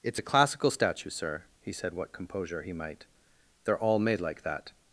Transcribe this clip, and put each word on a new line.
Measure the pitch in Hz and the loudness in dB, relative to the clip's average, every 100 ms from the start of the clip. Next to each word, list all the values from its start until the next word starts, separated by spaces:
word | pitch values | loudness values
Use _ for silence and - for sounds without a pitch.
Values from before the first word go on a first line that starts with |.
"It's | 120 - | -2 -4
a | |
classical | - 139 143 - 139 | 4 6 6 4 0
statue, | - 101 82 - | 4 0 0 -8
sir," | - 80 76 - _ | -6 -4 -6 -10 _
he | - | -10
said, | 95 90 | -6 -6
what | 85 82 | -4 -8
composure | - 90 98 85 85 | -8 -8 -6 -4 -6
he | 82 | -6
might; | 85 78 78 - _ _ _ _ _ | -8 -8 -10 -18 _ _ _ _ _
"they're | - 107 | 0 2
all | 110 107 | 4 4
made | 110 104 | 4 2
like | 82 76 | -2 -4
that." | 82 73 - _ _ | -6 -6 -8 _ _